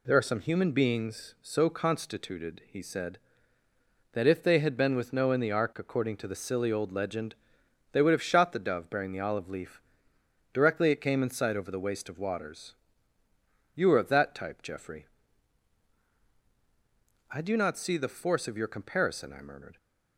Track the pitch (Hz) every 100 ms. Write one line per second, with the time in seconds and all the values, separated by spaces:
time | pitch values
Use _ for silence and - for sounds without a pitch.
0 | - 135 - 113 151 170 185 131 131 117
1 | 110 110 - _ - - 160 160 165 160
2 | - 107 - 87 82 82 - 101 87 98
3 | 90 90 _ _ _ _ _ _ _ _
4 | _ 117 127 165 175 165 151 123 135 127
5 | 117 131 131 127 113 104 117 - - 123
6 | 110 104 98 92 - 127 120 107 104 95
7 | 98 110 110 - _ _ _ _ _ 139
8 | 156 160 - 175 175 113 98 90 85 107
9 | 95 95 101 104 90 95 90 - _ _
10 | _ _ _ _ _ 127 151 160 165 143
11 | 143 135 127 - 117 104 92 95 98 98
12 | - 87 98 87 76 78 - _ _ _
13 | _ _ _ _ _ _ _ - 185 131
14 | 98 139 - - 85 - - 73 - 78
15 | - _ _ _ _ _ _ _ _ _
16 | _ _ _ _ _ _ _ _ _ _
17 | _ _ _ 135 170 220 190 - - 165
18 | 131 - 175 175 - 107 110 107 - 185
19 | 131 - 69 69 71 69 71 - _ _
20 | _